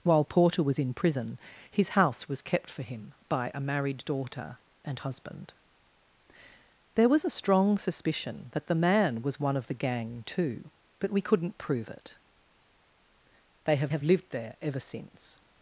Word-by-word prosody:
While 160 -4 +6
Porter 175 +2 +5
was 140 0 0
in 125 -3 -1
prison 130 -9 -1 0.3
his 200 -2 +2
house 180 - +3
was 135 -2 -5
kept 175 - -2
for - - -9
him 120 -5 -11 0.2
by 125 -1 -1
a 140 - -6
married 140 -1 -2
daughter 135 -3 -5 0.3
and 140 -4 -6
husband. 130 +1 -9 1.4
There 225 +2 +7
was 305 +6 +5
a 350 - +1
strong 195 -2 +4
suspicion 160 -7 -3
that 150 -1 -4
the 175 - +1
man 170 - +4
was 140 +1 -3
one 140 -1 +1
of 130 -4 -4
the - - -3
gang 120 -3 -4
too, 155 - -3 0.3
but 195 0 -2
we 200 0 +2
couldn't 185 -2 +1
prove 125 -8 -3
it. - - -11 1.5
They 155 -1 +4
have 150 +2 -1
have 150 0 -2
lived 185 +3 +4
there 110 -1 -7
ever 145 -3 -3
since. - - -11
150 Hz, 165 wpm, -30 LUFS, 130-180 Hz, 1.5 s, There